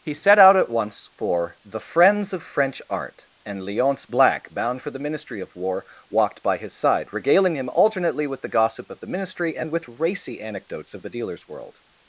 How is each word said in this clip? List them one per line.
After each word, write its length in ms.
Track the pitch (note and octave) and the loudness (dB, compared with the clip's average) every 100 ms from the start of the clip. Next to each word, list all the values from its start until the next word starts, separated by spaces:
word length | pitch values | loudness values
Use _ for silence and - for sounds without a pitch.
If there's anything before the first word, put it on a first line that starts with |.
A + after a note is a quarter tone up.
He 120 | - | -6
set 240 | D3 G3+ G#3 | 0 4 8
out 180 | F#3+ F#3+ | 8 8
at 100 | E3+ | 2
once 440 | A#2 G#2+ - - | 0 -2 -6 -14
for 460 | _ G#2+ F2 E2+ - | _ 0 0 -2 -8
"The 160 | G2+ G#2+ | -10 -10
Friends 540 | - E3 F3+ G#3 G3+ | -2 4 6 4 -4
of 80 | F3+ | -6
French 400 | - - C3+ - - | -4 -2 -2 -4 -6
Art," 380 | F#2+ C2+ - - _ | -6 -6 -12 -20 _
and 160 | G#2+ G2+ | -10 -8
Leonce 460 | F#2+ G#2 C3+ C#3 - | -4 0 0 0 -2
Black, 440 | A#2+ B2+ D2 - | 2 4 2 -6
bound 300 | E2 A2+ B2+ | -4 -4 -4
for 80 | D3 | -8
the 80 | C3 | -8
Ministry 420 | D3 D3+ - G#2+ | -8 -8 -8 -10
of 140 | F#2 | -10
War, 300 | F2 F#2 F#2+ - - _ | -6 -4 -4 -8 -20 _
walked 320 | A2 G#2 - | 0 0 0
by 160 | G#2 F#2 | -2 -2
his 160 | G2+ | -4
side, 400 | - D3 G2 D2+ | -2 0 0 -2
regaling 420 | G#2 B2+ E3+ F#3+ | -4 2 4 2
him 140 | D3+ B2+ | -2 -2
alternately 560 | - G#3+ G3 F3 C3+ | 2 2 2 -2 -2
with 160 | D3 C3+ | -4 -4
the 60 | A#2 | 0
gossip 420 | A2+ A2+ - - | 2 2 0 -10
of 100 | - | -12
the 60 | |
Ministry 500 | G2 F3 F#3 - E3 | -6 -6 -6 -4 -4
and 160 | C#3+ D#3+ | -4 -4
with 160 | E3 D3 | -4 -6
racy 520 | A#2+ E3 G3 - A2+ | -4 -2 -2 -6 -8
anecdotes 540 | A2 G2+ - D#2+ - | -8 -8 -8 -12 -10
of 80 | F#2+ | -12
the 80 | F#2+ | -8
dealers' 360 | A#2+ G#2 E2+ - | -6 -6 -8 -10
world. 360 | C#2+ A1+ _ _ _ | -14 -14 _ _ _